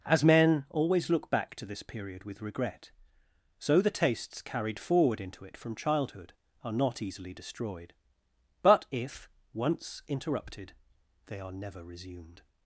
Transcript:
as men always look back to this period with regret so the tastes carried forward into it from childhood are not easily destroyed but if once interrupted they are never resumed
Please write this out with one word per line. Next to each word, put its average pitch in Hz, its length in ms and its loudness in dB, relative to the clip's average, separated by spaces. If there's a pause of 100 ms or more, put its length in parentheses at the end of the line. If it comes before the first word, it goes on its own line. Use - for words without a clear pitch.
as 151 180 4
men 160 460 8
always 165 400 2
look 170 200 0
back - 260 0
to - 100 -12
this 98 180 -10
period 98 400 -10
with 101 180 -10
regret 107 500 -6 (680)
so 151 180 4
the 202 120 2
tastes - 500 -2
carried 110 380 -4
forward 147 420 4
into 95 240 -10
it 92 100 -18
from 113 200 -8
childhood 139 580 -4 (300)
are 117 80 -6
not 120 280 0
easily 95 320 -8
destroyed 90 640 -10 (720)
but 202 260 6
if - 400 -6 (240)
once 131 540 -2
interrupted 131 680 -6 (540)
they 101 120 -8
are 95 120 -8
never 95 320 -10
resumed 87 580 -14 (240)